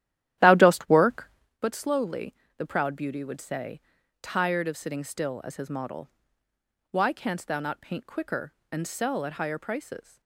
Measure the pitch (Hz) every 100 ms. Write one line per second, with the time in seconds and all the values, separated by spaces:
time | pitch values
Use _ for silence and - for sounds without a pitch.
0 | _ _ _ _ 185 185 185 - - 156
1 | 214 - - _ _ _ 226 - 285 285
2 | 202 131 120 _ _ _ 151 170 143 143
3 | 143 139 139 135 - 139 113 - _ _
4 | _ _ - 190 180 175 165 151 156 143
5 | 143 - 147 123 123 - 139 139 127 73
6 | - _ _ _ _ _ _ _ _ 185
7 | 214 - 220 175 - 147 147 - - 175
8 | - - 311 139 156 _ _ 156 170 -
9 | 240 247 143 156 156 156 - 247 - -
10 | - -